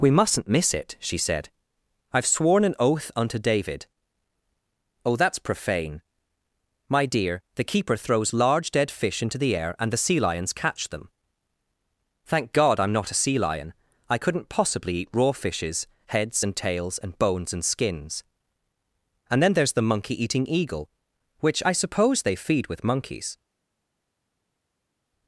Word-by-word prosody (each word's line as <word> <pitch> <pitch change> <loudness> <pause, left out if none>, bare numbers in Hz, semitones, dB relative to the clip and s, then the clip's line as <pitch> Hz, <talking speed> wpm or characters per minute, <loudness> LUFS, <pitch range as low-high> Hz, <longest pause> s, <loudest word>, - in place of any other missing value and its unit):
"We 140 -1 +7
mustn't 210 +10 +4
miss - - +4
it," - - -6
she - - -4
said. - - -1 0.6
"I've - - +2
sworn 175 +5 +5
an 195 -3 +2
oath 145 +5 +2
unto 115 0 -1
David 105 -4 -1 1.2
oh, 120 - +2
that's - - +2
profane. 80 -2 -3 0.9
My 140 0 +3
dear, 95 -8 -1
the - - -1
keeper 190 - 0
throws 110 0 0
large 130 +8 +3
dead 140 0 +2
fish - - -3
into 115 +3 -3
the 140 -2 +2
air 85 +1 -3
and 115 0 -2
the 115 -1 +2
sea 180 -4 +3
lions 85 - 0
catch - - -2
them. - - -13 1.2
Thank 115 - -1
God, 150 -7 +4
I'm 95 +2 +1
not 105 -3 -1
a - - +3
sea 135 -1 +3
lion. 80 +1 -3 0.4
I - - +1
couldn't - - -3
possibly 90 0 0
eat 90 +2 -5
raw 130 +4 +3
fishes, 85 -7 -3 0.2
heads 110 +1 0
and 100 -2 -2
tails 90 -1 -3
and 95 -4 -12
bones 90 -3 0
and 90 -1 -4
skins. 80 -6 -2 1.1
And 125 +6 +4
then 190 - +6
there's 145 -8 +3
the 120 - +1
monkey 110 -2 0
eating 130 +3 0
eagle, 155 - -2 0.5
which 155 0 +2
I 185 - +4
suppose 205 +8 +3
they 95 - 0
feed 155 - -1
with - - -9
monkeys. 125 +3 -3
115 Hz, 155 wpm, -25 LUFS, 90-145 Hz, 1.2 s, We